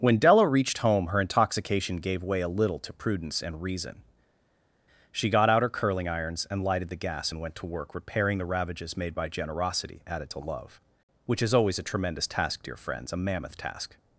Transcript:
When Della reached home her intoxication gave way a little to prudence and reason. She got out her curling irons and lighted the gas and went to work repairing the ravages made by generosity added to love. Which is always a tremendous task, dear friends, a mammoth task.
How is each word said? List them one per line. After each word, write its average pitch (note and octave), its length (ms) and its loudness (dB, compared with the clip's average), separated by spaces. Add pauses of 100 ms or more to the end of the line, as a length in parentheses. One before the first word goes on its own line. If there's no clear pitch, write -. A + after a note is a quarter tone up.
When A#2+ 160 6
Della F#3 300 8
reached C3+ 320 2
home G#2 280 4
her G2 140 2
intoxication G2 760 0
gave F2+ 260 -2
way F#2 180 0
a F2 80 0
little F#2 300 0
to - 140 -12
prudence E2+ 500 -4
and D#2+ 180 -6
reason. F#2 400 -6 (1120)
She - 160 -2
got A2 220 6
out A2+ 120 6
her B2 60 0
curling F#2 400 -2
irons E2 420 -4
and G2 140 -2
lighted F#2 240 0
the F2 160 -8
gas D#2 300 -4
and D#2 100 -8
went E2 140 -8
to - 100 -10
work E2 300 -8
repairing G2+ 420 0
the F2+ 80 -2
ravages F2 500 -4
made E2+ 200 -4
by E2 120 -2
generosity E2+ 760 -4
added D#2 240 -6
to - 120 -10
love. C#2+ 420 -10 (440)
Which A#2+ 160 0
is A2+ 120 2
always G#2+ 260 4
a F2 40 -8
tremendous F2 440 -4
task, - 340 -4
dear B1 140 -10
friends, C2 380 -8
a F2 40 -4
mammoth F#2 380 -4
task. - 400 -10 (220)